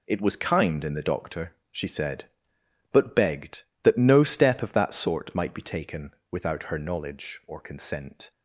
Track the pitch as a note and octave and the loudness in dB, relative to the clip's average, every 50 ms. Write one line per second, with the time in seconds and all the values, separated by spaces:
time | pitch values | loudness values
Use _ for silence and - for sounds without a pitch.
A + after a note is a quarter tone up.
0 | _ - G#2+ F#2+ G2+ G2+ - - - - - - A#2+ F2 D#2 D2 C#2+ D2+ D2 D2+ | _ -4 -4 0 0 -2 0 0 0 2 2 2 2 2 0 -2 -4 -4 -6 -4
1 | D2 F2 D2+ - - - - E2+ D#2+ E2 _ _ _ _ _ - - F2+ - - | -2 -2 -2 -2 -4 -10 -10 -10 -10 -10 _ _ _ _ _ -6 -4 -4 -4 -4
2 | D2+ D2 C2+ - - _ _ _ _ _ _ _ _ _ _ _ _ _ - C#3+ | -4 -4 -6 -10 -14 _ _ _ _ _ _ _ _ _ _ _ _ _ 2 2
3 | C3+ A#2+ - A#2+ G#2+ E2+ D2 C#2+ - - - - _ _ _ _ - A#2 - B2 | 2 4 2 2 2 2 0 -6 -10 -14 -16 -16 _ _ _ _ 4 4 4 6
4 | B2 B2+ C3+ C#3+ D3+ C#3+ - - C#3+ C3 B2 - A#2+ G#2 - G#2+ G2+ - - - | 6 8 8 8 8 6 4 4 4 4 4 0 -6 -2 0 0 0 2 0 0
5 | - - E2 D#2 - - - F2+ F2 C#2 - - - - - E2 D#2+ - - D#2 | 0 0 -2 -4 -6 -6 -4 -4 -4 -4 -6 -10 -10 -6 -6 -6 -8 -8 -10 -12
6 | D2+ C#2+ _ _ _ _ - F2+ - E2 D#2+ - - - - D#2 D2 E2 F2+ E2 | -12 -12 _ _ _ _ -8 -4 -4 -4 -4 -4 -6 -6 -6 -6 -4 -4 -6 -6
7 | D2 D2 D2 C#2 - - - - _ - D#2+ D#2 _ - D2+ C#2+ - - - D2 | -6 -8 -10 -10 -12 -12 -12 -14 _ -14 -14 -14 _ -14 -6 -4 -2 -2 -2 -4
8 | C#2 C2+ - _ - - _ _ | -8 -14 -12 _ -14 -14 _ _